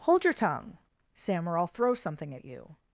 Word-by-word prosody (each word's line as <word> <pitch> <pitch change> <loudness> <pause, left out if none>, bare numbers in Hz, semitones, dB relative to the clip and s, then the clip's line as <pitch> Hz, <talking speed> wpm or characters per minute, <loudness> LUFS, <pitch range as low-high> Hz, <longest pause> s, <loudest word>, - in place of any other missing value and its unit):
'Hold 345 +3 +6
your 345 -2 +6
tongue, - - -2 0.3
Sam, 175 -4 -2
or 170 -1 0
I'll 175 - +2
throw 240 +8 +2
something 155 - -7
at 125 - -16
you! 150 +5 -16
175 Hz, 205 wpm, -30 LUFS, 155-245 Hz, 0.3 s, Hold